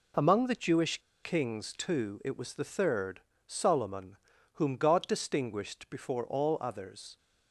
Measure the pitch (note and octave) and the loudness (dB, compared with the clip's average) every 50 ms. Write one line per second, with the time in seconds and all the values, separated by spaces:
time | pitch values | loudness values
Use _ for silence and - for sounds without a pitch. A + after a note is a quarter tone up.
0 | _ _ - E3+ D3 D#3+ F#3+ A#3 B3+ B3 A#3+ - - E3+ E3 E3 E3 D3+ - - | _ _ 0 4 6 6 6 6 4 0 0 -2 2 4 4 4 4 2 -2 -6
1 | _ _ _ _ _ - - E3 C#3 A#2 A2+ G#2+ G2+ - - - - - F3 C#3 | _ _ _ _ _ -2 0 0 0 0 -4 -6 -6 -10 -10 -8 -4 -2 0 0
2 | A2 G2+ G2+ G2+ - C3+ C3 - B2 - - - C#3+ - - - G3 E3 B2 G2+ | 0 -2 -6 -6 -6 -6 -6 -6 -8 -10 -6 -8 -8 -6 -2 0 2 2 2 2
3 | F#2+ F#2+ F2+ - _ _ _ _ _ - - - - G3+ E3+ C#3 A2 G2 G2 G2 | 0 -2 -6 -12 _ _ _ _ _ -12 -8 2 4 4 4 4 2 -2 -6 -8
4 | F#2+ F#2 F#2+ _ _ _ _ _ _ _ _ - D#3+ C#3 C3 A2 D#3 D3+ E3 F#3 | -10 -12 -20 _ _ _ _ _ _ _ _ -2 -2 -2 0 2 4 6 6 4
5 | - - G#3+ - - - - D3+ B2+ A#2 G2+ G#2 F#2+ - - _ - _ - C3 | 4 0 -4 -4 -2 -2 -2 -2 -2 -2 -4 -6 -8 -8 -12 _ -14 _ -12 -10
6 | - - C3 A#2+ A2+ - - C3+ D3 D#3 D#3+ - - B2 G#2 A2 F#2+ G2 G#2 - | -6 -4 -2 -2 -2 -2 -2 0 0 0 0 0 -4 -6 -6 -8 -12 -12 -14 -16
7 | - - - _ _ _ _ _ _ _ | -18 -18 -18 _ _ _ _ _ _ _